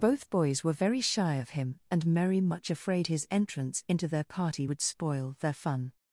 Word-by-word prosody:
Both 245 +6 +3
boys 145 -8 +2
were 165 0 +2
very 195 - +2
shy 200 - +2
of 130 -1 -5
him 135 -1 -4
and 170 -2 +2
merry 180 +3 +4
much 175 -1 0
afraid 175 +2 0
his 155 -2 -1
entrance 185 -10 -1
into 175 -2 +1
their 155 -1 -1
party 160 -3 -2
would 145 +1 -3
spoil 135 -5 -1
their 155 -2 0
fun. 135 -3 -3
165 Hz, 195 wpm, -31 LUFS, 140-180 Hz, -, merry